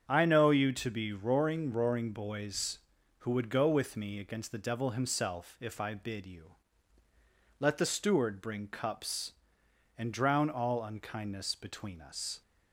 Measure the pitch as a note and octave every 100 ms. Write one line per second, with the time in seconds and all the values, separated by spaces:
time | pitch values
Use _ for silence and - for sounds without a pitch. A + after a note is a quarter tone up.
0 | - C#3+ E3+ D#3 D3+ C#3+ C3+ B2+ B2+ A2
1 | A2 G2+ G#2+ C3 D#3 D#3+ D3+ A2+ A#2+ A#2+
2 | A#2 G#2+ G#2 G#2 G#2 - - - _ _
3 | _ _ B2 B2 A2+ C3 D3+ D3+ B2 A2
4 | G#2 G2+ F#2+ A2 - A2+ A#2 A#2+ C3+ A2+
5 | B2+ - G#2 F2 - - A#2 - G#2 G#2
6 | A#2 G#2+ F#2 F2 D#2+ F2 _ _ _ _
7 | _ _ _ _ _ _ C#3+ D3 E3+ -
8 | G#3 F3+ A#2 G2 A2 G#2 G2+ - A2 G#2+
9 | - - - _ _ _ _ _ _ -
10 | A#2 G#2+ C3+ C#3+ D3+ B2+ A#2+ A#2+ G#2+ G#2+
11 | - A2 G#2 G2 - - G2+ - G#2+ E2+
12 | D2 - - - _ _ _